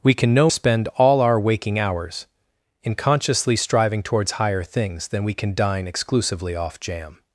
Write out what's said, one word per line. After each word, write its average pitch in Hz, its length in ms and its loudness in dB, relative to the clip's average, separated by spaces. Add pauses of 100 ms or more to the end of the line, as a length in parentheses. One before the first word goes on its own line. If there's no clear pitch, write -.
We 135 120 4
can 120 180 2
no 147 160 4
spend 113 480 0
all 135 240 6
our 120 180 4
waking 107 400 0
hours 87 480 -4 (560)
in 113 120 -4
consciously 139 640 0
striving 110 460 0
towards 104 300 -2
higher 101 300 -2
things 90 460 -6
than 101 160 -2
we 104 100 -2
can 101 200 -4
dine 95 320 0
exclusively 90 680 -2
off 85 240 -6
jam. 82 380 -10 (160)